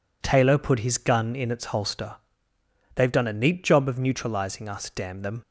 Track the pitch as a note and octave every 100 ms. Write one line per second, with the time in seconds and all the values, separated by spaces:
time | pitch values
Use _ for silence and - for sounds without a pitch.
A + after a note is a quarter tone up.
0 | _ _ - C#3 C3 C#3+ - B2+ A#2 A#2+
1 | - A#2 A2+ C3 A#2+ A#2+ - A2+ G2+ -
2 | G#2 - _ _ _ _ _ _ _ -
3 | B2+ C3 A#2 G#2 C3 F3+ - D3+ C3+ B2
4 | C3 A#2+ A#2+ G#2 G2 - G#2+ G2 - -
5 | F#2 F#2 G2+ A#2 _